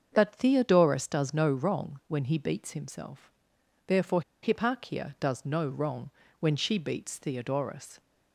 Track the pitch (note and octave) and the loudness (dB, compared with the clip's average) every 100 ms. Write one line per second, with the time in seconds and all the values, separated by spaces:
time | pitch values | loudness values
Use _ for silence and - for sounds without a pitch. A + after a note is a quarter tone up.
0 | _ G#3+ G#3 - B3+ C4+ A#3+ F3+ D#3+ C#3 | _ 2 2 2 2 4 6 6 6 4
1 | - D3+ C3+ D3+ D#3 C3 E3 G3 - C#3 | -2 -2 0 0 0 2 0 -2 -6 -12
2 | _ D3+ B2+ D#3 D#3 D#3 - D3+ C#3 - | _ -4 0 -2 -2 -6 -6 -10 -10 -12
3 | - C#3 - _ _ _ _ _ - F#3+ | -14 -16 -20 _ _ _ _ _ 0 0
4 | F3 F3+ - _ - G#3+ A#3 B3+ - - | 2 0 0 _ -2 0 0 -2 -6 -8
5 | C#3 - C#3+ B2+ C#3 D#3+ D3 C3 D3 B2 | -8 -4 -2 -2 -4 -2 -2 -2 -4 -4
6 | B2+ _ _ _ D#3+ D3 - G#3+ C#3 B2+ | -12 _ _ _ 0 0 0 -2 -2 -6
7 | - - D#3 B2 A#2 C#3 B2+ C3+ - - | -8 -8 -6 -6 -2 -2 -4 -10 -16 -20
8 | _ _ _ | _ _ _